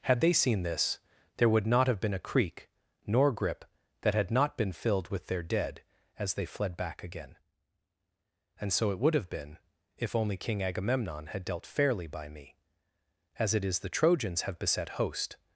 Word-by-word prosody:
Had 125 -2 +3
they 170 +1 +6
seen 115 - +4
this, 85 -3 +1 0.4
there 120 - +6
would 110 -1 +3
not 125 +3 +5
have 115 -7 +1
been 105 -2 0
a 95 - -2
creek - - -1 0.4
nor 130 +7 +5
grip 115 - -3 0.4
that 105 - +3
had 105 -3 +1
not 140 +5 +2
been 110 -5 0
filled 95 0 -1
with 95 -2 -5
their 90 -2 -2
dead 80 - -2 0.4
as 100 -2 -1
they 100 - -2
fled 90 0 -5
back 85 -2 -6
again. 85 -6 -10 1.2
And 105 -1 -4
so 110 -3 +3
it 95 - -5
would 155 +6 +4
have 130 - 0
been, 75 0 -8 0.4
if - - -3
only 105 -4 0
King 100 +1 -3
Agamemnon 95 -4 -2
had 90 +3 -7
dealt 85 -2 -5
fairly 125 - +1
by 75 -1 -9
me. 75 -2 -16 0.8
As 110 -1 +2
it 105 -3 +1
is 95 -2 +1
the - - -7
Trojans 135 - +3
have 95 -3 -6
beset - - +1
host. - - -2
100 Hz, 190 wpm, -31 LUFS, 90-115 Hz, 1.2 s, they